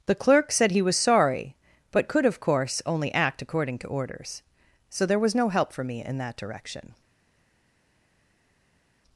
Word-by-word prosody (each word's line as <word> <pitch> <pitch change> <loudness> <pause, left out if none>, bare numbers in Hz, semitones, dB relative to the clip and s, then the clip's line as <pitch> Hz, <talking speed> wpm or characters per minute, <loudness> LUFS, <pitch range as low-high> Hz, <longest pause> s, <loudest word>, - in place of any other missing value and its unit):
The 200 - +1
clerk 280 +8 +4
said 225 -4 +4
he 200 +2 +2
was 185 -2 +2
sorry, 145 - +3 0.4
but - - +1
could 305 -2 +1
of 220 -9 +1
course 135 -5 -1
only 150 -2 -3
act 135 - 0
according 145 -7 -4
to - - -12
orders; 135 -3 -8 0.5
so 190 - -1
there 200 +2 +1
was 225 +1 +1
no 240 -2 +2
help 190 - 0
for 130 - -8
me 120 -2 -8
in 130 +2 -7
that 125 -3 -8
direction. - - -12
165 Hz, 165 wpm, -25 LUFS, 135-215 Hz, 0.5 s, clerk